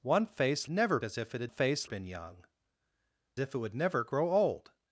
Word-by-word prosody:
One 205 +2 +4
face 145 -8 0
never 215 - +3
as 110 -2 -6
if 115 -1 -6
it 125 - -5
had 120 -1 -6
face 135 +3 0
been 100 -4 -8
young; 90 -1 -13 0.9
if 135 0 -3
it - - 0
would 110 -2 -6
never 155 -2 +1
grow 140 +8 0
old. 200 +3 +2
130 Hz, 195 wpm, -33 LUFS, 110-155 Hz, 0.9 s, One